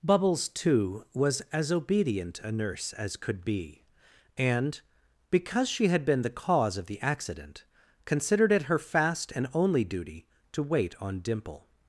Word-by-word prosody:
Bubbles, 185 -2 +4
too, 110 - +1
was 140 +1 +2
as 155 +1 -1
obedient 160 - 0
a 110 - -8
nurse 105 -4 -4
as - - -6
could 90 -2 -6
be, 85 - -5 0.5
and, 130 +3 +1 0.5
because 195 +8 +2
she 230 -4 +3
had 175 -5 +2
been 145 -4 +3
the 120 - -1
cause 120 - +1
of 95 -4 -8
the 100 -1 -9
accident, 75 - -4 0.4
considered 210 +9 +4
it 205 -1 +5
her 165 -2 +2
fast 160 +1 +1
and 130 +1 -1
only 165 -6 +3
duty 85 -4 -9 0.2
to 150 - -2
wait 145 - 0
on 95 -1 -5
Dimple. 110 +4 -6
140 Hz, 155 wpm, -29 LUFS, 100-170 Hz, 0.5 s, it